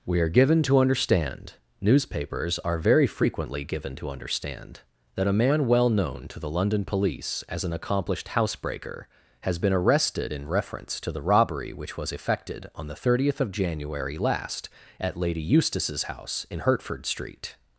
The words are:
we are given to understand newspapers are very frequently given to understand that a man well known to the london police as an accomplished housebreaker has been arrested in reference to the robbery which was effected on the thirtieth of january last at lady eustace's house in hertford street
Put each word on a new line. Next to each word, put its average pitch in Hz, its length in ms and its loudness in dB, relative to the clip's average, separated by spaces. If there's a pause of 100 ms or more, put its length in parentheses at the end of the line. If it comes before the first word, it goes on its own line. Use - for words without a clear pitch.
we 87 160 2
are 82 100 4
given 135 340 6
to 135 160 6
understand 85 720 2 (260)
newspapers 85 800 2
are 85 200 -2
very 123 260 6
frequently 71 580 -2
given 76 340 -6
to 71 120 -6
understand 64 720 -8 (340)
that 95 140 0
a 101 60 2
man 131 340 4
well 120 220 6
known 73 400 0
to - 100 -10
the 78 100 -4
london 98 360 2
police - 640 -2
as 87 160 -4
an 90 80 -2
accomplished 92 580 -2
housebreaker 60 800 -4 (340)
has 90 180 0
been 95 140 2
arrested 90 600 2
in 71 160 -6
reference - 540 -4
to 82 100 -4
the 73 100 -6
robbery 82 520 2
which 73 240 -8
was 76 160 -6
effected - 600 -4
on 78 140 -8
the 76 80 -8
thirtieth 131 460 2
of 107 100 -2
january 76 640 -2
last - 540 -4 (320)
at 92 160 -4
lady 85 240 0
eustace's 87 640 0
house - 460 -8
in 82 100 -6
hertford 113 460 -2
street - 500 -8 (240)